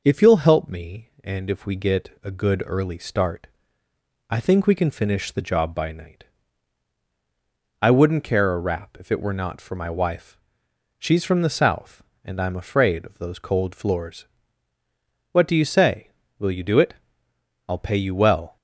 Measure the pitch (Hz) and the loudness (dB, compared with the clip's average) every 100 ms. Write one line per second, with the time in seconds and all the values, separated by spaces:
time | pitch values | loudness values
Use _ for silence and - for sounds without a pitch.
0 | 143 143 214 214 151 156 - 90 85 104 | 2 6 6 8 6 4 0 -12 -12 -14
1 | - _ - 98 95 95 - 98 98 95 | -18 _ -8 -8 -6 -6 -6 -2 0 0
2 | - _ 101 95 104 95 - 95 95 85 | -2 _ -12 -4 -2 0 -2 -4 -4 -8
3 | - - 90 - - _ _ _ _ _ | -6 -2 -2 -4 -18 _ _ _ _ _
4 | _ _ _ 113 - 196 190 196 160 - | _ _ _ -4 2 2 2 0 -2 -2
5 | 104 98 - - 95 87 82 82 80 80 | -2 -2 -4 -8 -4 -2 -2 -4 -8 -10
6 | 78 _ _ _ _ _ _ _ _ _ | -18 _ _ _ _ _ _ _ _ _
7 | _ _ _ _ _ _ _ _ 110 127 | _ _ _ _ _ _ _ _ 2 6
8 | 151 156 - 110 98 87 87 82 101 - | 4 2 -2 0 0 0 -4 -6 -10 -20
9 | 92 110 101 98 92 - - 95 85 85 | -6 -4 -4 -6 -6 -10 -12 -10 -8 -2
10 | 87 85 - _ _ _ _ _ _ _ | -4 -4 -14 _ _ _ _ _ _ _
11 | - 170 - 180 165 - 135 80 - - | 0 0 2 0 0 2 0 0 -10 -20
12 | _ _ - 92 92 90 - 139 117 82 | _ _ -10 -4 -4 -6 -4 2 2 0
13 | - _ 87 92 - 92 92 - 104 90 | -8 _ -12 -10 -4 -2 -2 -6 -4 -4
14 | 85 - - _ _ _ _ _ _ _ | -6 -16 -20 _ _ _ _ _ _ _
15 | _ _ _ 175 170 165 151 - 156 98 | _ _ _ 0 2 2 2 2 2 0
16 | _ _ _ _ 98 90 90 113 175 - | _ _ _ _ -4 -4 0 2 2 -4
17 | _ _ _ _ _ _ - 90 - 104 | _ _ _ _ _ _ -8 -8 -4 -4
18 | 95 95 107 87 82 _ | -2 2 2 2 -4 _